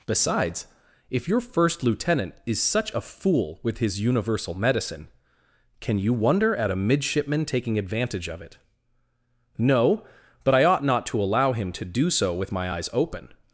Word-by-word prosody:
Besides, - - +1 0.4
if 125 +5 -3
your 225 +7 +2
first 170 - +1
lieutenant 130 +6 0
is 115 -3 0
such 220 +1 +2
a - - -2
fool 190 -3 -2
with 115 -2 -3
his 105 -5 0
universal 110 -4 0
medicine, 115 +9 -1 0.7
can 110 -3 -2
you 105 +5 +1
wonder 195 - +3
at 105 - -1
a - - -2
midshipman 145 +8 0
taking 125 -6 -2
advantage 105 -2 -3
of 85 0 -10
it?" - - -18 1.0
"No, 130 - +3 0.4
but 135 0 +4
I 130 - +6
ought 180 -4 +4
not 125 -4 +1
to 110 - -1
allow 120 +7 +2
him 105 -6 -4
to - - -7
do 125 - 0
so 165 - +4
with 95 +2 -5
my 90 -2 -3
eyes 85 -2 -3
open." - - -3
120 Hz, 170 wpm, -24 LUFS, 105-150 Hz, 1.0 s, I